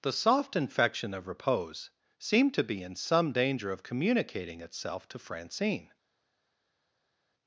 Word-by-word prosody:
The 135 Hz, -, +1 dB
soft 265 Hz, -, +3 dB
infection 120 Hz, -, +1 dB
of 95 Hz, -1 st, -9 dB
repose 90 Hz, -, -3 dB, 0.3 s
seemed 260 Hz, +5 st, +4 dB
to -, -, +3 dB
be 100 Hz, -, -5 dB
in 90 Hz, 0 st, -11 dB
some 165 Hz, -, +3 dB
danger 125 Hz, -4 st, +1 dB
of 95 Hz, -, -6 dB
communicating 125 Hz, -, -1 dB
itself 85 Hz, 0 st, -8 dB
to -, -, -12 dB
Francine. 85 Hz, -, -4 dB
125 Hz, 130 wpm, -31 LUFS, -, 0.3 s, seemed